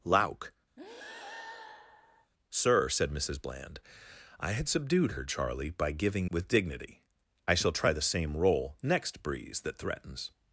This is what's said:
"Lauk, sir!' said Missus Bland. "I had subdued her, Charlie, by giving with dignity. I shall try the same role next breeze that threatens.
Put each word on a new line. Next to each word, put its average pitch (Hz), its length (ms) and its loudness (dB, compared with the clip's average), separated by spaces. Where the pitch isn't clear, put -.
"Lauk, 92 500 2
sir!' 107 380 4
said 71 240 0
Missus 71 260 -4
Bland. 65 400 -12
"I 85 120 -2
had 143 180 -2
subdued 151 420 4
her, 69 140 -6
Charlie, 67 440 -2
by 76 220 0
giving 98 380 0
with 85 200 -2
dignity. 92 540 0
I 87 60 6
shall 85 180 4
try 82 220 2
the 73 80 -2
same 78 340 0
role 76 460 4
next - 400 -2
breeze 65 400 -6
that - 160 -6
threatens. - 540 -8